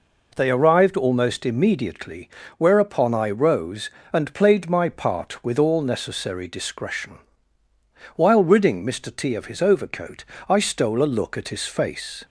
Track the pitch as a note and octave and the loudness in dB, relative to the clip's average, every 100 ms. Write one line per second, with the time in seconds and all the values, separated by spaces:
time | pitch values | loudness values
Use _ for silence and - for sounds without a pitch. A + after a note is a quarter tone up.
0 | _ _ _ - C3 B2+ D#3+ E3+ F#3+ - | _ _ _ -4 0 4 4 6 4 2
1 | B2+ B2 B2 - B2+ A#2 G3+ D#3 G#2 - | 0 2 0 -2 -4 2 2 2 -4 -8
2 | - F2 - - - _ E3 G#3 G3+ - | -14 -14 -16 -20 -20 _ 4 4 2 0
3 | B2 A2+ G#2+ G#2 D3+ B2+ E2 G#2+ - - | 0 0 -2 0 0 0 -4 -10 -12 -14
4 | - E3+ D3 - G3+ G#3 F3 F3 F3 - | -4 -4 -4 2 4 4 2 0 0 -2
5 | A#2 F2 - - A#2+ A#2+ D3+ D#3+ C3+ A2+ | -2 -2 -8 -8 -4 2 2 2 -2 -4
6 | - - G#2+ F#2 F2+ F#2 - - G#2 - | -6 -8 -8 -8 -10 -10 -10 -10 -10 -10
7 | - - _ _ _ _ _ _ _ _ | -12 -18 _ _ _ _ _ _ _ _
8 | - - F3 A3+ E3 G#3+ G3 F#2 G#2 - | -16 0 4 4 6 4 4 0 -6 -8
9 | - - C#3+ G#2+ - A#2 F#3+ F#3+ G2 - | -12 -8 -6 -6 -8 -2 2 2 0 -10
10 | E2+ - - - - G3+ - - A#2+ A#2 | -12 -16 -20 -20 0 0 0 -2 -2 2
11 | D3+ A2+ F2 - - G#2 - - A2 - | 0 0 -4 -6 -10 -10 -8 -4 -4 -6
12 | - - - | -14 -16 -18